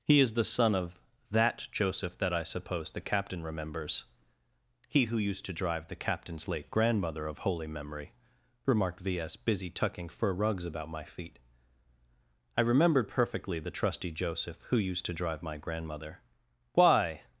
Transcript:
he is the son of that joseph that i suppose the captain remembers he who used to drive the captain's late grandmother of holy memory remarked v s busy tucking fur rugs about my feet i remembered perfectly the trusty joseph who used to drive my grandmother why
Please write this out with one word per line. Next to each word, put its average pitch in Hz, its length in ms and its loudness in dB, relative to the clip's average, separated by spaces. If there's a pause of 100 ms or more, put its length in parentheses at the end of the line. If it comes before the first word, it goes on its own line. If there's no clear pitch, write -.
he 147 160 8
is 123 140 4
the 113 100 2
son 110 300 4
of 90 260 -2 (300)
that 110 420 2
joseph 95 460 0
that 90 160 0
i 82 100 0
suppose 85 480 -4
the 90 100 -6
captain 95 420 -2
remembers 80 600 -6 (840)
he 131 160 4
who 113 120 -2
used 101 280 -2
to 92 80 -6
drive 82 340 -2
the 87 80 -10
captain's - 520 -4
late 82 220 -4
grandmother 92 580 0
of 78 120 -6
holy 85 280 -2
memory 73 460 -8 (520)
remarked 101 340 2
v 90 200 -2
s 80 160 -6
busy 95 340 0
tucking 90 400 -4
fur 98 240 -2
rugs 95 320 0
about 78 240 -6
my 78 140 -8
feet - 340 -12 (1200)
i 117 40 2
remembered 131 460 4
perfectly 95 520 -2
the 80 120 -6
trusty 90 400 -2
joseph 82 580 -4
who 127 80 4
used 95 280 0
to 90 80 -4
drive 82 300 -4
my 78 140 -4
grandmother 80 640 -6 (520)
why 113 480 4 (180)